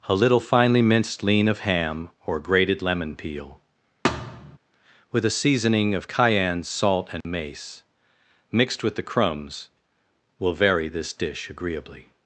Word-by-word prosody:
A 95 - +1
little 120 +4 +5
finely 120 0 +4
minced 115 -1 +2
lean 105 +1 +3
of 105 -1 0
ham 85 -4 -2 0.2
or 80 - -3
grated 95 +5 +2
lemon 90 -5 -2
peel, 75 -3 -11 1.5
with 115 -2 0
a 110 - +3
seasoning 110 -6 +2
of 85 -4 -6
cayenne, 95 -8 +2
salt, 95 -1 0
and 85 0 -9
mace, 80 -5 -9 0.7
mixed - - +1
with - - -2
the - - -7
crumbs, 75 -2 -2 0.7
will 90 -2 0
vary 85 -3 +3
this 80 0 -6
dish - - -6
agreeably. 85 -2 -9
95 Hz, 135 wpm, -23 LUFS, 80-110 Hz, 1.5 s, little